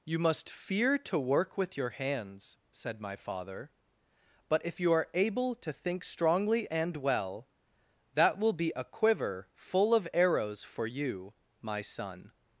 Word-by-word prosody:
"You 165 0 -2
must 165 -1 +2
fear 240 +8 +1
to 205 - -1
work 140 +9 +1
with 190 -1 -2
your 120 - -2
hands," 110 -7 -5
said 110 -1 -7
my 100 -2 -7
father, 95 -1 -8 0.8
"but 155 +1 +2
if 170 - -5
you 175 -1 +3
are 160 -1 +3
able 225 +7 +1
to 160 - -6
think 180 +4 -4
strongly 205 +7 +3
and 160 0 -1
well, 130 -9 -1 0.7
that - - +6
will 220 +2 +3
be 165 -1 -1
a - - -4
quiver 100 - 0
full 200 +5 +2
of 220 -7 +4
arrows 110 - +3
for 115 - -5
you, 115 -6 -5 0.3
my 105 -1 -4
son. - - -6
160 Hz, 155 wpm, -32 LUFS, 115-190 Hz, 0.8 s, that